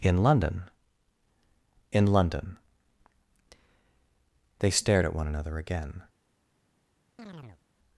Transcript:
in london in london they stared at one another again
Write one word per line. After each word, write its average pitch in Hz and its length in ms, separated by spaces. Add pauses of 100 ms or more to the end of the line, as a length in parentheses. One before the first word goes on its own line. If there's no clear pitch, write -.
in 90 200
london 90 440 (1200)
in 104 160
london 90 500 (2000)
they 101 140
stared 95 340
at 82 80
one 78 160
another 76 300
again 78 460 (1900)